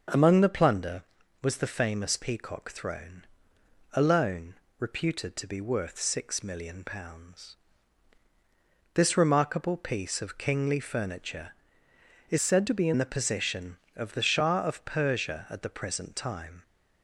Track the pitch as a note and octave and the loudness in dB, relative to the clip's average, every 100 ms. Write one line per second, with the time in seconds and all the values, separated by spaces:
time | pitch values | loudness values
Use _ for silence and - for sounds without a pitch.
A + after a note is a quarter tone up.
0 | - C3+ D#3 F#3 G3 - D#3 G2+ F2 F2+ | 2 6 8 8 6 6 4 4 -2 -8
1 | - _ _ _ C3 - - - A2+ G#2+ | -12 _ _ _ -2 0 -4 0 0 0
2 | G2 - - A2+ - F#2 - - F#2+ E2+ | -2 -4 -4 -6 -6 -10 -10 -8 -8 -8
3 | E2+ F2+ - - _ _ _ _ _ - | -12 -18 -20 -20 _ _ _ _ _ 2
4 | D3+ E3+ A#2 F2+ E2+ - _ _ A#2+ - | 4 4 2 -2 -8 -18 _ _ -6 -2
5 | E3 D3+ F#2 - G2 G2 G#2 A#2+ E2 - | -2 -2 -6 -8 -8 -6 -2 -2 -2 -4
6 | - - - - G#2 F2 E2 F#2 F#2 G#2 | -4 -4 -4 -6 -6 -8 -8 -10 -10 -10
7 | E2+ E2 F2 F2+ - - _ _ _ _ | -10 -14 -18 -20 -20 -20 _ _ _ _
8 | _ _ _ _ _ _ _ _ _ - | _ _ _ _ _ _ _ _ _ 2
9 | E3+ - D#3+ D3 D3 D#3+ F3 F3 - A2 | 4 6 6 6 4 -2 -4 -4 -4 -4
10 | F#2 - G2+ - - C#3 C#3 C#3+ - B2 | -4 -6 -6 -6 -2 0 0 -2 -2 -4
11 | G2 F2+ - E2+ E2 - _ _ _ _ | -4 -6 -10 -10 -12 -18 _ _ _ _
12 | _ - _ D#3+ - F#3+ G3+ G#3 E3 C3 | _ -20 _ 0 4 4 4 2 2 2
13 | B2+ C#3 - G2 - F#2+ F2+ F#2 _ - | 2 -2 0 0 -2 -4 -8 -14 _ -8
14 | A2 - A2 - D#3 F#3 F3+ - - D#3+ | -6 -2 0 2 2 2 0 -4 -4 0
15 | C#3+ A#2+ - D#2 F#2 G2+ G#2+ - G2 - | 2 0 -2 -8 -10 -10 -8 -6 -6 -6
16 | F2+ - B2+ F#2 E2 F2 _ _ _ _ | -6 -8 -6 -8 -10 -16 _ _ _ _